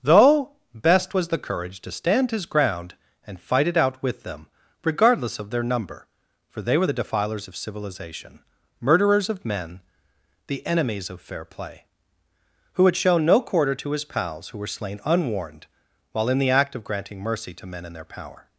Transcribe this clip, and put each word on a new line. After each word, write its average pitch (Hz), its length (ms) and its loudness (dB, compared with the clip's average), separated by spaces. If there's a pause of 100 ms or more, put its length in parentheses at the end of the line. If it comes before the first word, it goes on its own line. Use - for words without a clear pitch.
Though 254 500 8 (200)
best 170 420 2
was 180 160 0
the 160 100 -2
courage 90 420 -6
to - 100 -10
stand 240 400 0
his 208 160 -4
ground 92 480 0 (320)
and 95 140 -10
fight 139 260 0
it 175 100 0
out 131 260 0
with 127 200 -2
them, 78 260 -12 (360)
regardless 160 540 2
of 104 120 -8
their 120 120 -2
number, 120 440 -4 (420)
for - 120 -8
they 123 160 2
were 180 100 2
the 147 100 0
defilers 107 540 -4
of - 80 -16
civilization, 98 880 -10 (360)
murderers 196 500 2
of 196 160 -6
men, 92 360 -6 (680)
the 139 180 -6
enemies 127 440 -2
of 92 120 -12
fair 82 220 -10
play 82 420 -14 (920)
who 185 100 4
had 180 100 4
shown 175 280 4
no 185 160 6
quarter 147 340 0
to 143 200 -6
his 147 120 -4
pals 85 440 -6
who 107 100 -12
were 101 80 -6
slain 101 380 -8
unwarned 104 600 -2 (440)
while 113 180 0
in 131 100 2
the 131 120 2
act 139 240 2
of 117 80 -6
granting 101 380 -8
mercy 107 340 -6
to - 120 -14
men 87 180 -10
in 85 80 -12
their 80 120 -12
power. 73 440 -14 (100)